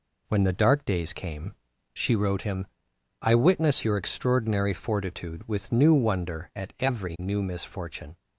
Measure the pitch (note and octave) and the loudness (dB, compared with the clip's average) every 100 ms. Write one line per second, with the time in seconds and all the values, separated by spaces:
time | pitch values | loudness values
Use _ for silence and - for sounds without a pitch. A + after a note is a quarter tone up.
0 | _ _ _ G#2 F#2+ F2+ A2 C#3+ - F2+ | _ _ _ 2 2 4 4 4 0 -2
1 | E2 - F2 D2+ D#2+ - _ _ _ - | -2 -6 -8 -6 -10 -12 _ _ _ -8
2 | - A2+ G2+ G2 G#2+ F#2+ F#2 _ _ _ | 0 2 2 0 -2 -4 -6 _ _ _
3 | _ _ A2+ A#2 C#3+ F#3 D#3 - A2 G#2 | _ _ 2 4 4 4 2 2 0 -2
4 | - - B2+ B2+ A2+ G#2 G2+ - - G#2 | -4 -2 2 2 2 2 0 -2 -2 -2
5 | F#2 - F2 E2 - G#2 - A#2 D3+ D3+ | -2 -6 -8 -8 -4 -4 0 4 6 6
6 | A2+ F#2+ F2 D#2+ - - F#2+ - C3 A#2 | 4 0 -2 -6 -8 -10 -10 -4 -4 -2
7 | F#2 E2+ F#2 G#2 G2 F2 - - E2+ - | -6 -4 -2 -2 -2 -4 -8 -10 -10 -10
8 | D#2 E2+ _ | -14 -16 _